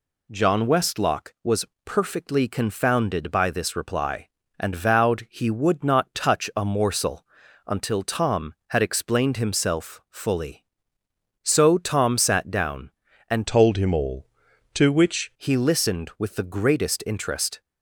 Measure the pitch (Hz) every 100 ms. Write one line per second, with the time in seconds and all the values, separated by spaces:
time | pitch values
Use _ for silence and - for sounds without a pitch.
0 | _ _ _ 101 101 104 117 165 170 -
1 | 90 73 - _ 117 110 - _ - -
2 | 190 170 - 139 123 - 113 - 127 123
3 | 107 90 78 98 92 85 80 87 - 85
4 | 71 62 - _ _ _ 101 87 107 113
5 | 117 117 117 - 117 110 156 156 143 131
6 | - - 143 113 - - 101 101 104 -
7 | 85 69 _ _ - _ - 101 - 104
8 | 95 - 165 95 78 - _ 117 107 -
9 | - 120 135 113 110 - 101 82 - -
10 | _ - 113 90 76 - _ _ _ _
11 | _ _ _ _ - - 151 180 - 147
12 | 120 120 - 95 - 101 80 69 67 _
13 | _ _ _ 113 110 120 113 98 95 82
14 | 67 65 - _ _ _ _ - 143 143
15 | 175 - - _ - 131 123 - - 87
16 | 80 - 107 - 92 98 113 147 90 -
17 | - 107 - 71 - - _ _